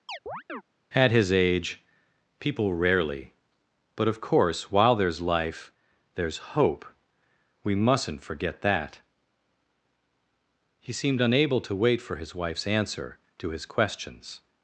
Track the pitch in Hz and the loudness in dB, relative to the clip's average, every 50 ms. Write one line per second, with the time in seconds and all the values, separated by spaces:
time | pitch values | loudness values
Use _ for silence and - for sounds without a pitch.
0 | _ - 784 605 _ 453 784 - - - - 208 - _ _ _ _ _ - 135 | _ -16 -16 -14 _ -12 -12 -12 -12 -12 -12 -12 -12 _ _ _ _ _ 2 4
1 | 131 123 113 117 101 90 95 95 90 90 90 90 87 - - - _ _ _ _ | 4 6 6 4 4 4 4 4 4 4 2 0 -2 -4 -10 -12 _ _ _ _
2 | _ _ _ _ _ _ _ _ - 147 143 147 107 98 90 82 87 90 92 92 | _ _ _ _ _ _ _ _ -6 -6 -4 -2 -2 -2 0 2 2 2 4 2
3 | 82 76 71 69 65 64 _ _ _ _ _ _ _ _ _ _ _ _ _ - | 2 -2 -4 -8 -12 -18 _ _ _ _ _ _ _ _ _ _ _ _ _ -2
4 | 110 110 110 - - - 165 147 101 85 80 - - - 98 98 107 123 123 104 | -2 -2 -2 -4 -4 2 4 4 4 4 0 -4 -8 0 4 6 6 6 6 4
5 | 98 87 82 80 87 87 85 82 80 82 78 - - - _ _ _ _ _ _ | 2 0 -2 -2 -2 0 0 0 0 -4 -6 -10 -18 -20 _ _ _ _ _ _
6 | _ _ _ - 87 82 78 - - - - 151 135 87 71 - - - _ _ | _ _ _ -6 -6 -6 -6 -10 -14 -6 0 2 2 2 2 -2 -12 -20 _ _
7 | _ _ _ _ _ _ _ _ _ _ _ _ _ 107 98 98 107 120 135 131 | _ _ _ _ _ _ _ _ _ _ _ _ _ -2 0 2 2 2 2 0
8 | - - 78 67 - - 82 71 90 82 78 - - 101 98 85 73 71 - - | 0 -6 -10 -12 -12 -14 -8 -6 -6 -6 -6 -2 -2 0 0 0 -4 -6 -12 -20
9 | _ _ _ _ _ _ _ _ _ _ _ _ _ _ _ _ _ _ _ _ | _ _ _ _ _ _ _ _ _ _ _ _ _ _ _ _ _ _ _ _
10 | _ _ _ _ _ _ _ _ _ _ _ _ _ _ _ _ _ - 117 - | _ _ _ _ _ _ _ _ _ _ _ _ _ _ _ _ _ -10 -8 -4
11 | - 143 135 120 123 117 120 139 151 147 135 113 - - 101 95 110 120 120 117 | -2 -2 2 2 4 4 4 4 4 4 2 -2 -2 -2 -2 2 2 2 2 0
12 | - - 90 80 82 - - 90 87 85 80 - - 101 107 110 104 - - - | -2 -8 -8 -8 -8 -10 -6 -6 -4 -4 -4 -4 -2 0 0 0 0 -2 -4 -8
13 | 67 60 - _ _ _ _ - - 85 80 80 - - - - 110 101 - - | -10 -10 -12 _ _ _ _ -10 -8 -8 -8 -8 -10 -6 0 0 0 0 -2 -10
14 | - - 62 57 - - - - _ _ _ _ | -12 -14 -14 -16 -18 -18 -20 -20 _ _ _ _